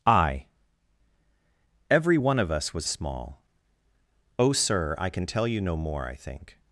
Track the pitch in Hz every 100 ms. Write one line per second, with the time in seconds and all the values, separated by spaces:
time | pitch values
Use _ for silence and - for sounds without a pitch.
0 | - 107 80 67 - _ _ _ _ _
1 | _ _ _ _ _ _ _ _ _ 156
2 | 165 165 131 135 90 76 - 82 - -
3 | 73 65 58 - _ _ _ _ _ _
4 | _ _ _ - 127 135 - 98 78 80
5 | 92 92 92 113 120 110 92 82 80 73
6 | 62 62 - 67 - _ _